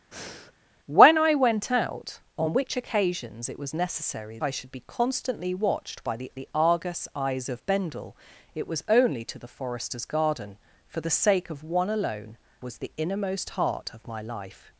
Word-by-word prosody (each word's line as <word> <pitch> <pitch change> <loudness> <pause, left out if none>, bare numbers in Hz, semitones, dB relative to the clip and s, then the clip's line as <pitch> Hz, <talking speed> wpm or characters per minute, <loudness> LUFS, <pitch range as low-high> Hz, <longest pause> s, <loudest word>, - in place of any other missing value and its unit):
When 315 - +11
I 315 -1 +5
went 240 -4 +2
out, 245 -2 -1 0.2
on 160 0 0
which 260 0 +1
occasions 180 - -2
it - - -10
was 140 +1 -6
necessary 115 -10 -3
I 145 - +1
should 130 -1 -7
be 130 -2 -12
constantly 240 -7 -2
watched 205 +2 -2
by 115 - -3
the 130 +1 -9
the 135 0 -10
Argus 170 +2 +1
eyes 135 -2 -2
of 125 -1 -6
Bendel, 195 -5 -2 0.4
it - - -5
was 160 -2 -3
only 220 - +4
to - - -9
the 120 - -14
forester's 120 -2 -6
garden, 150 -10 -2 0.3
for 165 - -6
the 165 - -4
sake 190 +1 +4
of 155 -2 -9
one 180 +4 0
alone; 110 - -3 0.3
was 125 -2 -10
the - - -8
innermost 190 +3 -3
heart - - -2
of 115 - -18
my 110 -2 -7
life. 105 -4 -11
160 Hz, 170 wpm, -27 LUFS, 125-200 Hz, 0.4 s, When